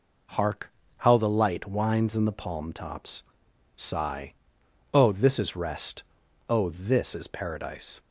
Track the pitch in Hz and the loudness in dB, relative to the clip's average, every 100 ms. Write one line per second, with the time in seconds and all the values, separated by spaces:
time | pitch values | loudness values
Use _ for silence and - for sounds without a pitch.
0 | _ _ _ - 104 - - _ _ _ | _ _ _ -2 -2 -2 -14 _ _ _
1 | 123 120 107 107 104 90 98 101 110 110 | 6 6 4 2 2 0 -6 -2 0 2
2 | 110 110 104 95 92 80 80 - 76 73 | 0 0 -2 -2 -8 -8 -8 -10 -10 -10
3 | - - _ _ _ _ _ - - 80 | -6 -6 _ _ _ _ _ 0 0 0
4 | 76 71 69 _ _ _ _ _ _ 143 | -4 -6 -12 _ _ _ _ _ _ 4
5 | 120 95 131 - 101 87 80 76 - - | 4 6 4 4 0 -4 -6 -2 -4 -4
6 | - _ _ _ - 117 101 87 98 127 | -14 _ _ _ -2 0 0 -4 0 0
7 | - 82 - - 87 78 69 76 - - | 0 -4 -4 -6 -8 -6 -10 -6 -4 -4
8 | _ | _